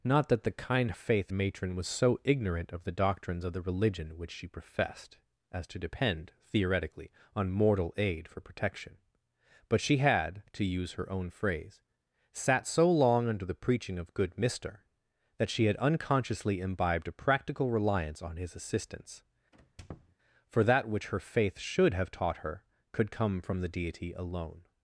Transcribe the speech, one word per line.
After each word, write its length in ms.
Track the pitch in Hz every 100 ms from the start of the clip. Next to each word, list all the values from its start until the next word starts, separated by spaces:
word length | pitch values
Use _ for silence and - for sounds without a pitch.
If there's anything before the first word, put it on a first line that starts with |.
Not 260 | 123 143 147
that 140 | 120
the 80 | -
kind 400 | - - 127 120
faith 400 | 95 - 110 92
matron 440 | 98 98 - 92 92
was 120 | 90
so 320 | - 127 120
ignorant 480 | - 139 98 85 85
of 120 | 87
the 80 | -
doctrines 520 | 87 98 98 - 87
of 100 | 90
the 80 | 90
religion 560 | 87 92 110 95 78 80
which 140 | 85
she 160 | - 87
professed, 720 | - - - - - - - _ _ _
as 160 | 90 82
to 120 | -
depend, 520 | 85 - 127 80 80 _
theoretically, 720 | _ 113 92 92 82 - - _ _ 107
on 160 | 95
mortal 420 | 98 107 101 85 -
aid 320 | 104 85 85
for 120 | -
protection; 580 | - - 101 - - - _ _ _ _ _ _ _
but 120 | 113
she 180 | - 143
had, 440 | 139 104 80 98 -
to 100 | -
use 300 | 98 90 90
her 140 | - 87
own 180 | 95 90
phrase, 520 | - 104 80 95 - _ _ _ _ _
"sat 340 | - - 131 -
so 240 | - 170
long 380 | 165 123 120 120
under 180 | 107 92
the 80 |
preaching 460 | 90 - 123 - 90
of 160 | 82 -
good 200 | 90 -
Mister," 480 | 120 - 85 - _ _ _ _ _ _
that 120 | 113
she 160 | - 107
had 100 | 101
unconsciously 840 | 131 165 - 135 - 107 107 95
imbibed 480 | 92 90 87 85 82
a 60 |
practical 560 | - - 135 - 147 131
reliance 500 | 113 104 98 78 76
on 160 | 85 82
his 200 | 90 -
assistance, 680 | - 110 - - - - _ _ _ - _ - - - _ _ _ _ _
for 160 | 120
that 240 | 107 131 113
which 200 | 104 -
her 120 | 98
faith 400 | - 120 101 -
should 340 | - - 185
have 160 | 90 90
taught 280 | - 87 -
her 260 | 78 85 _ _ _
could 180 | - 107
come 300 | - 110 92
from 180 | - 95
the 80 | 90
Deity 460 | 90 85 - 87
alone. 520 | - 90 87 82 82 _ _